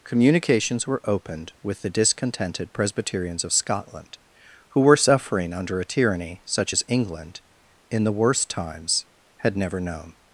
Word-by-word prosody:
Communications 120 -3 +3
were 135 -1 -2
opened 85 -5 -5
with 100 -1 -7
the 105 - -4
discontented 110 -2 0
Presbyterians 90 -4 -3
of - - -4
Scotland, - - -1 0.5
who 135 - +2
were 145 +2 +9
suffering 130 -12 +2
under 95 +1 -5
a 90 - -4
tyranny 90 -9 -1
such - - -1
as - - +2
England, 90 -9 -4 0.5
in 110 -2 0
the 110 - +2
worst 115 +5 +2
times, 80 -2 -2 0.3
had 100 - -1
never 95 -1 -3
known. 85 -2 -9
100 Hz, 145 wpm, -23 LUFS, 85-120 Hz, 0.5 s, were